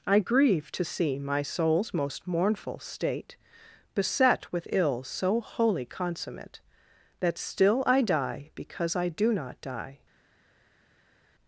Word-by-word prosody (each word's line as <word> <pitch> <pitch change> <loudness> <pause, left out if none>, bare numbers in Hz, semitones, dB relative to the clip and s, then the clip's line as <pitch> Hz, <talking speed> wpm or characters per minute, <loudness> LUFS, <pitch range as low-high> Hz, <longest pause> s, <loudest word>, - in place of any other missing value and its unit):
I 200 +2 +6
grieve 210 - +3
to 180 - -1
see 155 -5 -1
my 140 +1 -1
soul's 165 +7 +1
most 140 0 -3
mournful 185 +5 -1
state, 485 - -5 0.6
Beset 245 +5 +3
with 175 -1 -4
ills 135 -8 +1
so 195 +5 0
wholly 215 - 0
consummate 175 +4 -6 0.6
That 175 -2 0
still 210 +7 +3
I 260 +1 +5
die 150 - -1
because 170 0 -4
I 180 0 0
do 210 +8 +1
not 150 - -4
die 135 +1 -8
175 Hz, 125 wpm, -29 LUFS, 145-210 Hz, 0.6 s, I